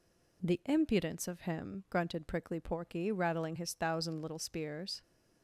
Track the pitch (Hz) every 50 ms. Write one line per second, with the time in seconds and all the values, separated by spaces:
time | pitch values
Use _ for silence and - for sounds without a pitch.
0 | _ _ _ _ _ _ _ _ 180 170 175 - _ - 294 320 320 - 226 185
1 | 170 160 160 170 - 185 180 175 - 180 160 156 - - 202 196 196 _ - 180
2 | 170 170 - 170 156 - - 165 - - 180 160 - - 175 165 175 _ - 170
3 | 175 214 214 185 180 170 165 165 160 160 165 151 170 - - _ 170 165 165 165
4 | 165 165 160 156 156 156 156 165 - - - 165 156 151 147 156 180 202 - -
5 | _ _ _ _ _ _ _ _